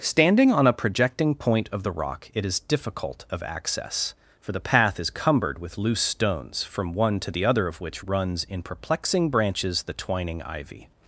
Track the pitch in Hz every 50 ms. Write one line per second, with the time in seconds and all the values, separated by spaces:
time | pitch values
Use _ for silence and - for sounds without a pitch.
0 | - - - - 156 170 202 233 269 269 226 147 139 127 117 - - 107 92 -
1 | 123 123 _ - 160 151 147 - - 123 113 113 113 - - 101 95 104 85 82
2 | 76 69 67 - - - _ 110 98 98 90 - _ - 151 139 - - - -
3 | - 71 - - - _ 92 87 - - 82 - - - - - - - - -
4 | - - - _ _ _ _ _ _ - 92 90 - - - 123 113 104 - -
5 | 85 - - - - 156 151 123 95 73 69 - 87 85 - - 101 117 117 -
6 | - - - _ 110 104 90 73 60 55 - - - - - - 95 87 85 95
7 | 113 110 104 95 - - 82 87 92 117 127 117 95 85 80 - 87 78 - -
8 | - 92 98 98 95 92 87 82 - - 98 92 - - 90 - - - 160 -
9 | - - - 180 170 156 135 113 107 101 92 - - 92 87 - - - 78 -
10 | - - 95 92 90 85 82 82 - - 80 76 71 - - - - - _ _
11 | _